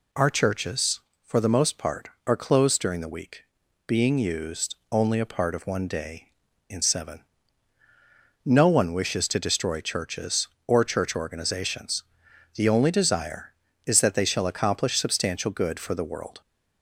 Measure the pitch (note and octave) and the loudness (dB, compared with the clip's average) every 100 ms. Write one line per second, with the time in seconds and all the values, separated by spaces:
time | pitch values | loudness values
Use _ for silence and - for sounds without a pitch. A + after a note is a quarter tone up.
0 | _ - C#3+ - G#2+ G2+ F2 C3 - - | _ 0 0 4 2 2 -6 -2 -2 -4
1 | _ _ _ A#2+ A2 A#2 D3+ - E2 C#2+ | _ _ _ 0 4 2 2 -2 -6 -6
2 | - _ - A#2+ - C3+ C3+ - G2 F2 | -12 _ -2 -2 4 4 4 2 -2 -4
3 | D#2+ E2 F2 - _ _ _ _ - A2+ | -6 -10 -12 -20 _ _ _ _ -2 2
4 | B2 C#3 G2 D#2+ D#2+ E2 - - _ A2 | 2 2 0 -2 -6 -6 -8 -8 _ 2
5 | A2 A2+ A2+ - F2 E2 - F#2+ F#2 D#2+ | 2 2 -2 -2 -2 -2 -4 -4 -2 -4
6 | D#2 D#2+ _ _ _ _ _ F2+ - F#2+ | -6 -12 _ _ _ _ _ -2 -2 -2
7 | D#2+ D2+ _ _ _ _ _ _ _ _ | -6 -16 _ _ _ _ _ _ _ _
8 | _ _ _ _ D3+ B2+ E3+ D#3+ F2+ F2 | _ _ _ _ 4 6 6 4 2 -2
9 | F#2 G2 - G2 E2+ - F#2+ D#2+ - F2 | -2 -2 -2 -2 -2 -2 -2 -4 -6 -8
10 | D#2+ - E2+ - - _ - A#2 A#2 - | -8 -10 -4 -4 -4 _ 2 2 4 0
11 | F2+ - E2 E2 E2 F#2 F#2+ - - - | -2 -4 -8 -6 -6 -4 -6 -8 -6 -8
12 | _ _ _ - _ - G#2+ A2 C#3+ G3+ | _ _ _ -20 _ 0 4 4 4 2
13 | F3+ F2 D#2+ - - _ _ _ - A2 | 2 0 -2 -10 -14 _ _ _ 0 4
14 | A2 G#2 G2 - F#2 - G#2+ G2+ C3 - | 4 2 0 0 -2 0 0 0 0 -2
15 | - - G2+ F2 A2+ F#2+ F2 D#2+ - F2+ | -2 -2 -2 -2 -4 -2 -2 -4 -6 -4
16 | D#2+ D#2+ D#2+ - _ _ _ _ | -4 -8 -10 -16 _ _ _ _